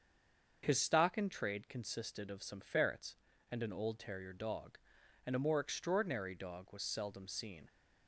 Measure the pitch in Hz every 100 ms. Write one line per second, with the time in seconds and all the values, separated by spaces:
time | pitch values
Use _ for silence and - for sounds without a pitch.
0 | _ _ _ _ _ _ - 135 - 160
1 | 175 220 196 - 104 104 - 127 113 -
2 | 110 - 101 98 - 98 - 160 123 -
3 | - - _ _ _ 120 113 92 110 113
4 | - 95 92 92 110 92 78 - - -
5 | - - - 127 147 156 139 - 165 190
6 | 202 120 95 90 92 87 95 101 - -
7 | 104 101 95 - 110 82 - _ _ _